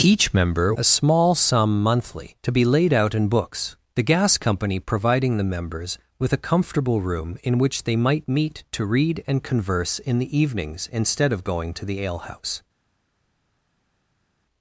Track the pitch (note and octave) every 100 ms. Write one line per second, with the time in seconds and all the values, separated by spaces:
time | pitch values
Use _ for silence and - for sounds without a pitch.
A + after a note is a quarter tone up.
0 | F3 G#3 - G2 F2 E2 F2+ A2 A#2+ -
1 | C#3+ E3 E3+ E3+ - A#2+ G#2+ G#2 G#2 A#2+
2 | - - - _ - B2 A#2+ C#3+ F3 B2
3 | G#2+ A2 G#2 A2+ - - - - _ -
4 | A2+ E3 G3+ - A#2 G2 G2+ F#2+ - A2
5 | A2+ B2+ B2+ A2 G2 F2 E2+ E2 F2 -
6 | _ _ B2+ B2+ - F3 - D3+ B2+ A2+
7 | F#2 E2+ D#2+ F#2+ B2+ A#2+ C3 - - A2+
8 | B2 D3+ C#3 C3 D#3 - - - G#2 B2
9 | D#3 D#3+ - C3+ - B2 F#2+ F2+ F2 -
10 | - A#2+ B2+ C#3+ D3+ A2 D#2 D#2+ - A#2
11 | A2 - C#3+ G#2 F#2+ E2+ E2+ - G2 G2
12 | G2 F2 - - - - _ _ _ _
13 | _ _ _ _ _ _ _ _ _ _
14 | _ _ _ _ _ _